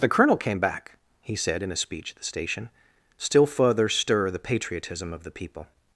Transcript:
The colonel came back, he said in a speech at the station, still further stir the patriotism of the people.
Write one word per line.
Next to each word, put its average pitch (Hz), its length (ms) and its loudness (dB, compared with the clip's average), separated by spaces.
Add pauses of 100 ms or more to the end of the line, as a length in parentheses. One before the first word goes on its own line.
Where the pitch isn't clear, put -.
The 127 80 2
colonel 254 260 6
came 104 220 -2
back, 90 360 -2 (260)
he - 160 -6
said 85 260 -2
in 95 100 -6
a 87 40 -6
speech - 340 -8
at - 80 -16
the - 60 -18
station, - 460 -8 (500)
still 143 260 6
further 117 420 4
stir 101 440 0
the 90 80 -6
patriotism 87 760 -6
of 82 100 -14
the 78 60 -12
people. 82 380 -14 (280)